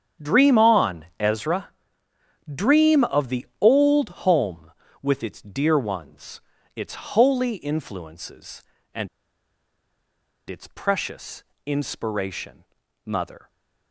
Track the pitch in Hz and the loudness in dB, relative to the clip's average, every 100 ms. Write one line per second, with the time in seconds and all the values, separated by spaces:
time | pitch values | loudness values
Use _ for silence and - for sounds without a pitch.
0 | _ _ 147 220 285 240 226 214 104 87 | _ _ 0 4 6 6 4 4 0 -4
1 | 82 _ 107 107 151 185 180 _ _ _ | -14 _ 0 0 -2 -4 -6 _ _ _
2 | _ _ _ _ - 139 214 302 311 302 | _ _ _ _ -14 -2 2 4 4 4
3 | 247 147 127 123 - _ 214 277 285 294 | 2 0 0 -6 -6 _ 4 6 4 2
4 | 254 - 190 160 104 82 78 _ _ _ | -2 -2 2 2 2 -6 -20 _ _ _
5 | 135 135 110 - 104 98 151 156 110 92 | -2 -2 -4 -10 -10 -2 0 0 0 -6
6 | 76 - - - _ _ _ - 101 - | -8 -20 -20 -20 _ _ _ -12 -10 -12
7 | - 208 269 254 247 202 143 156 - 95 | -2 2 4 2 -2 -4 -4 -6 -6 -10
8 | 80 82 - 67 - - _ _ _ 113 | -10 -14 -16 -16 -20 -20 _ _ _ -10
9 | 98 _ _ _ _ _ _ _ _ _ | -10 _ _ _ _ _ _ _ _ _
10 | _ _ _ _ - 90 - - - 196 | _ _ _ _ -16 -16 -16 -6 -4 -4
11 | - 73 - - _ _ - 143 135 - | -6 -12 -16 -18 _ _ -6 -6 -6 -8
12 | 113 104 98 92 - 82 _ _ _ _ | -6 -4 -6 -8 -14 -18 _ _ _ _
13 | - 104 87 73 - _ _ _ _ | -6 -6 -6 -12 -20 _ _ _ _